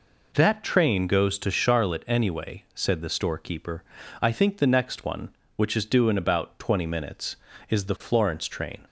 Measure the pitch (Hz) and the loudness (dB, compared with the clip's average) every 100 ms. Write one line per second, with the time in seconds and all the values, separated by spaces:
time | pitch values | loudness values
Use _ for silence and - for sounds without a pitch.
0 | _ _ _ - 165 - - 190 156 98 | _ _ _ 2 2 2 0 2 2 2
1 | 92 98 98 - 101 - - 120 101 82 | 2 2 2 0 -4 0 2 2 2 -4
2 | - 120 107 80 82 - _ - - 85 | -2 0 0 -2 -8 -14 _ -4 -2 0
3 | 80 - 90 78 - 85 - 82 _ - | -2 -2 -2 -4 -6 -8 -6 -10 _ -20
4 | - - 117 120 202 202 135 127 123 - | -18 -2 0 2 0 4 4 4 0 -6
5 | - 78 - _ _ - 107 110 98 127 | -6 -6 -10 _ _ -2 0 0 2 4
6 | 117 101 90 85 - _ - 101 82 82 | 4 2 0 0 -2 _ -2 -2 0 -4
7 | 71 - - - _ - - 107 95 95 | -6 -10 -12 -12 _ -20 -4 -4 -2 -6
8 | - 117 101 80 - - 73 65 - | 0 2 2 -2 -8 -8 -10 -10 -18